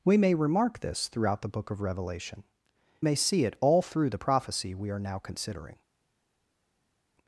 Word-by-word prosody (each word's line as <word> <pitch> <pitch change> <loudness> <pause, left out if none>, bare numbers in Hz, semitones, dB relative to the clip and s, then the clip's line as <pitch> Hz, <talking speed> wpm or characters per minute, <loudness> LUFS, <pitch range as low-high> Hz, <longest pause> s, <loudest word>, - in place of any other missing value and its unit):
We 195 +3 +7
may 190 -3 +6
remark 175 +9 +2
this - - -3
throughout 105 -4 -1
the - - -4
book 105 -1 -7
of 105 -2 -6
Revelation. 95 +1 -6 0.6
May 155 -2 +2
see 185 +6 +4
it - - -4
all 160 +7 +7
through 155 -5 0
the - - -5
prophecy 130 -8 -1
we 100 +2 -7
are 100 0 -5
now 100 -1 -6
considering. - - -9
115 Hz, 165 wpm, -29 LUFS, 100-160 Hz, 0.6 s, We